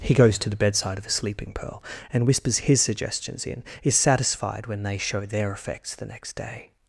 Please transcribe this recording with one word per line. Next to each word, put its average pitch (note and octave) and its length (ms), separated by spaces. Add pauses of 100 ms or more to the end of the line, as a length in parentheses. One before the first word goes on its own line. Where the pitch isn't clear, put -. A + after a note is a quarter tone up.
He - 140
goes A#2 240
to - 100
the G#2+ 60
bedside G#2 420
of G2+ 80
a - 60
sleeping - 420
pearl - 300 (280)
and A#2+ 140
whispers B2+ 320
his C#3 220
suggestions - 640
in B2 160 (220)
is C3+ 120
satisfied A2 720
when G#2 160
they G2+ 140
show G2+ 300
their G#2 260
effects - 420
the G#2+ 120
next - 300
day. - 340 (180)